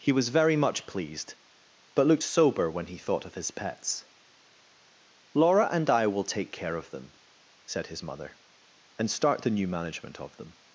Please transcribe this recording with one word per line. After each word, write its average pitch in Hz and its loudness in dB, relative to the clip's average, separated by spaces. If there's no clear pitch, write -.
He 147 2
was 131 2
very 156 4
much 147 0
pleased, 78 -8
but 139 4
looked 156 4
sober 127 2
when 85 -6
he 87 -12
thought - -2
of 90 -16
his - -6
pets. - -8
"Laura 175 6
and 160 0
I 117 4
will 101 0
take 92 -6
care 85 -4
of 78 -10
them," 67 -14
said - -8
his 82 -12
mother, 73 -12
"and 113 -2
start - 0
the 120 0
new 101 0
management 82 -6
of - -12
them." - -18